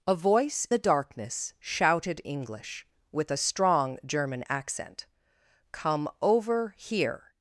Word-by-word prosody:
A 190 - +5
voice 220 - +3
the 240 0 +3
darkness 140 - -1
shouted 170 +1 +2
English, 130 -7 -9 0.2
with 150 0 -2
a 140 - -1
strong 140 -6 +3
German 135 -3 -2
accent, 140 -1 -5 0.7
"Come 155 -1 -1
over 230 0 +2
here!" 220 - -3
155 Hz, 115 wpm, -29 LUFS, 140-205 Hz, 0.7 s, A